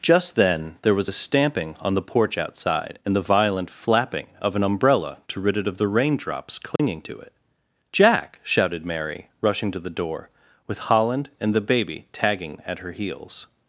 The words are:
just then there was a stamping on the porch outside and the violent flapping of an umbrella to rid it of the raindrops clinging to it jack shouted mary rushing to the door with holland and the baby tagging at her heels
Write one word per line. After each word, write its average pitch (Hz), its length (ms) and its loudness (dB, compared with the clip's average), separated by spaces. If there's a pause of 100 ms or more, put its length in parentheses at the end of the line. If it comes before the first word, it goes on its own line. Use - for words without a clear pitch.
just 175 320 4
then 87 480 2
there 104 140 4
was 98 160 -2
a - 100 -6
stamping 139 600 0
on 98 140 -2
the 95 140 -2
porch 110 300 0
outside 80 680 -4
and 101 100 2
the 95 80 0
violent 98 480 2
flapping 110 560 0 (160)
of 101 140 0
an 101 80 2
umbrella 98 640 2
to - 120 -8
rid 98 160 0
it 104 120 -2
of 95 80 -6
the 104 100 2
raindrops 107 720 -2
clinging 95 440 -2
to - 180 -14
it - 120 -20 (600)
jack 196 500 2
shouted 85 420 0
mary 80 440 -6 (120)
rushing 104 300 0
to 90 100 -6
the 87 100 -8
door 82 400 -6 (360)
with - 240 -8
holland 120 480 2
and 107 160 0
the 110 60 4
baby 104 500 -2
tagging 90 560 -2
at 90 140 -6
her 90 100 -10
heels - 560 -8 (220)